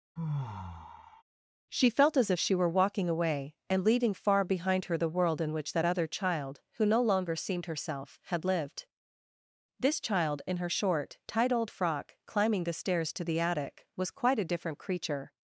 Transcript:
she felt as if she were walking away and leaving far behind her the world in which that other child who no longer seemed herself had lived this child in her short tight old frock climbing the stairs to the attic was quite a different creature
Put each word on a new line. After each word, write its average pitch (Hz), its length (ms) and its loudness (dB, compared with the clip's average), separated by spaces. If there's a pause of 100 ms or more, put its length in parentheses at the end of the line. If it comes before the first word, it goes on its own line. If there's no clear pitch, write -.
(1700)
she 247 200 2
felt 294 260 4
as 214 140 2
if 175 80 2
she - 160 0
were 175 120 2
walking 185 400 2
away 160 480 -2 (140)
and 185 140 2
leaving 226 320 4
far 196 280 2
behind 185 420 0
her 170 120 0
the 160 160 0
world 170 260 2
in 156 140 0
which 156 180 -4
that 170 140 0
other 175 240 2
child 151 540 -4 (120)
who 220 120 0
no 220 180 4
longer 185 320 2
seemed 180 300 -4
herself 151 600 -6
had 170 200 -4
lived 175 420 -2 (920)
this 294 220 2
child 160 480 0
in 180 100 -2
her 175 120 -2
short 170 580 -2
tight 240 240 0
old 233 200 0
frock 160 440 -2 (100)
climbing 208 380 2
the 170 80 0
stairs 170 420 -2
to 175 100 -6
the 160 160 0
attic 165 560 -4
was 185 160 -4
quite 247 280 0
a 180 60 0
different 165 320 -4
creature 147 560 -6 (160)